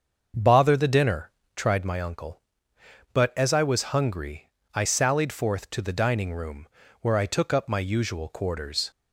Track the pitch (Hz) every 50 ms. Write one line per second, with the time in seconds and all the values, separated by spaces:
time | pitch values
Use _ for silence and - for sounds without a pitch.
0 | _ _ _ _ _ _ - 113 104 123 120 131 139 143 147 135 147 143 123 139
1 | 147 123 90 76 - - _ _ _ _ _ - - 113 101 98 90 95 87 90
2 | 87 87 85 - 80 78 80 _ _ _ _ _ _ _ _ _ - - - -
3 | _ _ _ 131 123 - - - 135 127 160 151 156 143 127 113 - - - 143
4 | 143 123 92 87 73 71 73 73 _ _ _ _ _ _ _ 104 104 - - -
5 | 135 127 139 151 156 135 - - 123 110 101 92 - _ - - 98 98 90 101
6 | 110 120 123 110 98 90 85 85 82 78 73 73 76 _ _ - - - _ _
7 | - 117 113 104 101 98 - - 165 - - 135 - - 107 98 92 92 104 117
8 | 117 - 95 82 80 78 - - 101 90 82 78 76 71 76 - - - _ _
9 | _ _